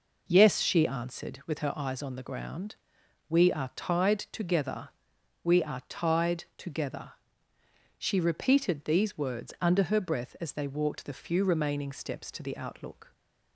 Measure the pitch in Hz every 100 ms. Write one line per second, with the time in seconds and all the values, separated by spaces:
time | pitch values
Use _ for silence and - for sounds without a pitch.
0 | _ _ _ 175 214 - - 170 143 131
1 | 123 - - 131 - 156 147 151 139 131
2 | 139 123 123 127 120 143 208 - _ _
3 | _ _ _ 165 180 156 131 - - 175
4 | 190 208 - - 175 175 135 123 139 _
5 | _ _ _ _ 170 175 147 127 _ -
6 | 170 165 170 170 - - - 143 139 -
7 | 147 - _ _ _ _ _ _ _ _
8 | - 190 170 160 - 269 - 151 - 170
9 | 214 - 135 120 127 - 175 180 160 214
10 | 185 131 127 - 160 - 143 139 151 147
11 | - 135 - 170 196 160 147 143 143 -
12 | - 139 - - 139 135 131 - 139 -
13 | - _ _ _ _